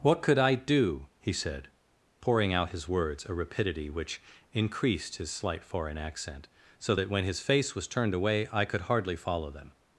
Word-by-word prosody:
"What 160 +4 +5
could 145 -3 +6
I 130 0 +7
do?" 130 - +2
he - - -2
said, 70 0 -4 0.5
pouring 110 -6 +4
out 90 -1 +2
his 85 -3 -7
words 80 -5 -1
a - - -6
rapidity 85 -3 -2
which 75 - -6 0.3
increased 110 -1 0
his - - -6
slight - - -3
foreign 75 -1 -5
accent 80 +1 -8 0.3
so - - +2
that 95 0 0
when 100 -2 +1
his 95 -3 -2
face 140 0 +3
was - - -4
turned 115 -6 0
away 105 +4 +2
I 105 -2 +3
could 100 - -2
hardly 95 -8 0
follow 80 -3 -3
them. 70 0 -16
95 Hz, 185 wpm, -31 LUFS, 80-115 Hz, 0.5 s, I